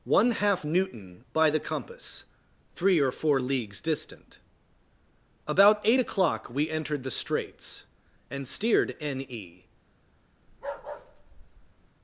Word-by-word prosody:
One 240 +4 +4
half 205 -6 +1
newton 150 - -3
by 160 -1 +4
the 155 - +1
compass, 475 - -5 0.5
three 180 -3 +3
or 135 -2 +3
four 145 -2 +1
leagues 125 -6 -2
distant. 160 -2 -3 1.1
About 200 +7 +6
eight 250 +4 +5
o'clock 180 - +1
we 145 +5 0
entered 155 -3 -2
the 130 - -4
straits, - - -1 0.4
and 140 -1 -5
steered 220 - +3
N 140 -3 -3
E. 95 -9 -12
150 Hz, 110 wpm, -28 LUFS, 130-190 Hz, 1.1 s, About